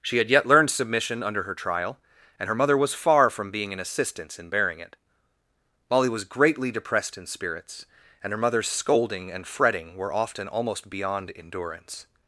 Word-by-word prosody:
She 120 Hz, -, -1 dB
had 115 Hz, -, +2 dB
yet 140 Hz, 0 st, +7 dB
learned 145 Hz, +2 st, +8 dB
submission 120 Hz, -1 st, -1 dB
under 105 Hz, 0 st, -2 dB
her -, -, -7 dB
trial, -, -, -4 dB, 0.4 s
and -, -, -5 dB
her 110 Hz, -, -1 dB
mother 140 Hz, +3 st, +4 dB
was 140 Hz, 0 st, +2 dB
far 155 Hz, -4 st, +6 dB
from 105 Hz, -2 st, -8 dB
being 105 Hz, -1 st, -4 dB
an 95 Hz, -, -7 dB
assistance 90 Hz, -, -5 dB
in 85 Hz, 0 st, -16 dB
bearing -, -, 0 dB
it. -, -, -16 dB, 1.0 s
Molly 130 Hz, 0 st, +4 dB
was 110 Hz, -4 st, -5 dB
greatly 130 Hz, -, +2 dB
depressed 120 Hz, -, -2 dB
in -, -, -16 dB
spirits, -, -, -8 dB, 0.4 s
and 100 Hz, -, -6 dB
her 105 Hz, -, -3 dB
mother's 115 Hz, -1 st, +1 dB
scolding 105 Hz, -5 st, 0 dB
and 95 Hz, -2 st, -10 dB
fretting 80 Hz, +2 st, 0 dB
were 95 Hz, -, -6 dB
often 105 Hz, -2 st, -3 dB
almost 115 Hz, -1 st, -5 dB
beyond 95 Hz, -1 st, -5 dB
endurance. 85 Hz, 0 st, -11 dB
110 Hz, 180 wpm, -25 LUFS, 95-125 Hz, 1.0 s, learned